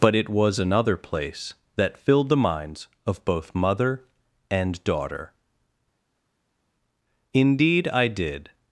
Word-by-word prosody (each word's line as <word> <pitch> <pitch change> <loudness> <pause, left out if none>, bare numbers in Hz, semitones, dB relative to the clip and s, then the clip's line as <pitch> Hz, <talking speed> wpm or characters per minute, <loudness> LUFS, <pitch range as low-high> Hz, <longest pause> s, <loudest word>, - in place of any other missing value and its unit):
But 110 -1 +6
it 110 -1 +1
was 105 -1 +2
another 100 +2 +2
place - - -7 0.2
that - - 0
filled 140 0 +3
the 150 -4 +4
minds 75 -4 -4 0.2
of - - -4
both 80 -2 -3
mother 100 +9 0 0.5
and 95 -2 -2
daughter. - - -4 2.0
"Indeed 145 +6 +4
I 125 -1 +3
did." 80 -10 -6
105 Hz, 115 wpm, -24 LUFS, 90-130 Hz, 2.0 s, But